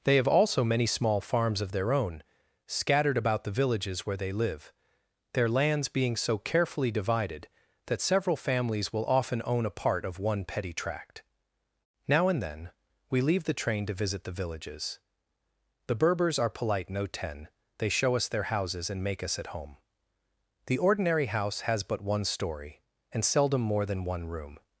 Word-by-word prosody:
They 140 Hz, -, +6 dB
have 135 Hz, -1 st, +5 dB
also 205 Hz, -5 st, +5 dB
many 115 Hz, +1 st, +2 dB
small 110 Hz, -2 st, +2 dB
farms 115 Hz, -2 st, 0 dB
of 100 Hz, -2 st, -4 dB
their 100 Hz, +5 st, 0 dB
own, 90 Hz, -, -1 dB, 0.4 s
scattered 145 Hz, -2 st, +3 dB
about 110 Hz, -2 st, +1 dB
the 105 Hz, -, -5 dB
villages 100 Hz, -7 st, 0 dB
where 100 Hz, -2 st, -3 dB
they 95 Hz, -1 st, -4 dB
live, 105 Hz, -6 st, -3 dB, 0.6 s
their 120 Hz, -2 st, +3 dB
lands 140 Hz, +3 st, +2 dB
being 125 Hz, -3 st, 0 dB
so 110 Hz, +1 st, +1 dB
carefully 145 Hz, -, +1 dB
divided 105 Hz, -5 st, -1 dB, 0.4 s
that -, -, -1 dB
several 185 Hz, -2 st, +3 dB
families 120 Hz, -7 st, -1 dB
will 110 Hz, 0 st, -1 dB
often 125 Hz, -2 st, +2 dB
own 120 Hz, -1 st, +1 dB
a 105 Hz, -, -2 dB
part -, -, -1 dB
of 95 Hz, -1 st, -7 dB
one 105 Hz, -1 st, -1 dB
petty 90 Hz, 0 st, -5 dB
tract. -, -, -7 dB, 0.8 s
Now 160 Hz, +6 st, +5 dB
and 180 Hz, -8 st, +1 dB
then 80 Hz, 0 st, -9 dB, 0.4 s
we 130 Hz, -1 st, +2 dB
leave 165 Hz, +7 st, +2 dB
the 155 Hz, -, 0 dB
train 105 Hz, -6 st, -1 dB
to 105 Hz, -, -3 dB
visit 100 Hz, -1 st, -3 dB
the -, -, -7 dB
villages. 85 Hz, -4 st, -6 dB, 0.9 s
The 120 Hz, -, +1 dB
Berbers 170 Hz, +3 st, +3 dB
are 115 Hz, -, +2 dB
polite; 105 Hz, -5 st, -2 dB
no 100 Hz, +1 st, -3 dB
ten 80 Hz, -5 st, -8 dB, 0.3 s
they 110 Hz, -, -1 dB
show 125 Hz, +5 st, +3 dB
us 120 Hz, -, +2 dB
their -, -, -2 dB
houses 95 Hz, -4 st, -2 dB
and 95 Hz, -2 st, -5 dB
make 100 Hz, -1 st, -3 dB
us -, -, -1 dB
at -, -, -8 dB
home. 70 Hz, 0 st, -11 dB, 0.9 s
The 130 Hz, -, +2 dB
ordinary 180 Hz, -5 st, +3 dB
house 105 Hz, -4 st, -2 dB
has 110 Hz, -3 st, 0 dB
but -, -, -4 dB
one 105 Hz, +1 st, -1 dB
story, 75 Hz, -4 st, -4 dB, 0.3 s
and 110 Hz, -, 0 dB
seldom 140 Hz, -2 st, +4 dB
more 105 Hz, -3 st, 0 dB
than 95 Hz, -2 st, -4 dB
one 90 Hz, -2 st, -4 dB
room. 75 Hz, -3 st, -10 dB
110 Hz, 180 wpm, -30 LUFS, 95-130 Hz, 0.9 s, They